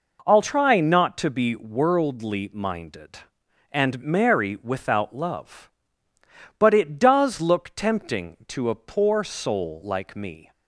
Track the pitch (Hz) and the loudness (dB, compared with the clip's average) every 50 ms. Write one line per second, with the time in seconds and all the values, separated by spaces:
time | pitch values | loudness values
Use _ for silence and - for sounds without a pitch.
0 | _ _ _ _ - - 208 214 202 - - 285 285 277 240 190 156 156 175 180 | _ _ _ _ 2 4 4 4 4 2 0 0 4 4 4 4 4 4 4 4
1 | 175 135 - - - 160 120 127 123 120 117 110 - 110 107 120 151 165 180 175 | 4 2 -2 -4 -4 -2 0 0 0 0 -2 -4 -10 -8 -2 0 0 2 2 2
2 | 160 143 131 117 110 110 104 98 98 101 - 104 101 95 90 85 85 80 - 78 | 0 -2 -4 -6 -6 -4 -4 -4 -4 -6 -8 -6 -6 -4 -6 -6 -10 -14 -16 -20
3 | 76 - - - - _ _ _ _ _ _ _ _ _ - 147 139 131 123 123 | -20 -20 -20 -20 -20 _ _ _ _ _ _ _ _ _ -2 0 0 0 -2 -4
4 | 127 147 165 196 226 247 214 139 104 98 104 - - 117 131 131 - - 113 107 | -6 -2 0 2 2 2 2 2 0 -2 -4 -8 -6 -8 -8 -6 -2 -2 0 0
5 | 107 - - 123 160 175 139 78 67 - - - - _ _ _ _ _ _ _ | 0 -4 -6 -8 -6 -6 -6 -8 -12 -16 -20 -20 -20 _ _ _ _ _ _ _
6 | _ _ _ _ _ _ _ - - - _ _ 208 220 208 214 170 147 151 143 | _ _ _ _ _ _ _ -20 -20 -20 _ _ 4 6 6 4 2 0 -2 4
7 | 240 254 269 277 285 269 208 - 165 170 175 170 _ - _ - 202 220 226 214 | 6 6 6 6 2 0 -2 -4 0 2 2 0 _ -12 _ -4 -2 -2 -2 -2
8 | - - 123 98 85 85 82 _ - - - 143 123 117 110 - _ - - 202 | -4 -6 -6 -6 -6 -10 -16 _ -20 -12 -8 -4 -4 -4 -4 -6 _ -6 -2 0
9 | 202 208 214 214 208 - - - - 135 107 98 90 80 78 80 87 101 98 95 | 0 2 0 -2 -4 -6 -10 -8 -6 -4 -4 -2 -4 -6 -8 -12 -8 -6 -6 -6
10 | 98 - - 101 101 95 80 80 80 _ _ _ _ | -6 -8 -12 -12 -10 -10 -12 -14 -20 _ _ _ _